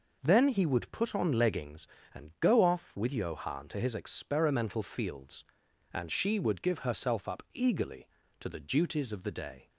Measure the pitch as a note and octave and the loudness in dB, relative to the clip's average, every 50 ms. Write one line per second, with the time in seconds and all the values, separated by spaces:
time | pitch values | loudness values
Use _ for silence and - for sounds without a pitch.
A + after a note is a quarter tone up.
0 | _ _ _ _ - C#3+ F#3 A#3 C4+ C#4+ A#3 G3 F#3 D3+ C3 A#2+ - - - - | _ _ _ _ 4 6 6 6 6 4 4 2 2 4 4 2 2 -2 -2 -2
1 | A#3 - - G3+ G3+ E3+ C3 A2+ A#2 A2+ F2 E2+ D2 D2 D2 - - _ - - | -2 -2 0 0 2 2 4 4 4 4 2 0 -8 -8 -12 -16 -16 _ -20 -20
2 | - - - C#2+ C#2+ D#2 - _ - G3+ A#3 A#3+ F#3 F3 F3+ F3 - - - G2 | -20 -16 -16 -16 -16 -16 -4 _ 4 6 6 6 6 4 2 0 -4 -12 -6 -4
3 | G#2+ B2+ C#3+ A#2+ F2+ E2+ D#2+ - - - C#2+ C#2 C#2+ D2 - G2+ G#2+ B2+ A2+ G2+ | -2 -2 0 -2 -2 -2 -4 -4 -6 -6 -6 -6 -8 -6 -4 -2 -2 -2 -2 -4
4 | - - - - - _ C#3+ D3+ D#3+ D3+ C#3+ B2 A#2 G#2 - A2+ G2+ - - - | -6 -4 -6 -6 -4 _ 0 0 2 2 2 0 0 0 -2 -4 -6 -4 -4 -4
5 | A2 F#2 D2 C#2 C2+ C2+ - - - _ _ _ _ _ _ _ _ _ - F2+ | -4 -4 -4 -8 -12 -14 -16 -18 -18 _ _ _ _ _ _ _ _ _ -8 -6
6 | F2 D#2+ - - - G3 A3 G#3 D3+ A2+ G2+ - - F3+ F3 - - B2+ A2+ - | -6 -4 -4 -2 0 0 0 2 2 0 0 2 0 -2 -2 0 -2 -4 -2 0
7 | - C3 A#2 G#2+ - A2 F#2 - - _ _ - B3 B3+ G3+ B2 F2+ C#2 C#2 B1+ | 0 0 0 0 -2 -6 -8 -8 -12 _ _ 0 0 0 2 0 -2 -4 -4 -14
8 | B1+ _ _ _ _ _ _ _ - E2+ E2 D#2+ D2 - - C#3+ F3 - - D3+ | -16 _ _ _ _ _ _ _ -10 -8 -8 -8 -6 0 2 2 2 2 0 -4
9 | C#3 A2 G#2+ F#2+ F#2 G#2+ D#2+ - D#2 C#2+ C2+ C2 - _ _ | -2 -2 -6 -6 -6 -6 -6 -6 -8 -8 -10 -14 -20 _ _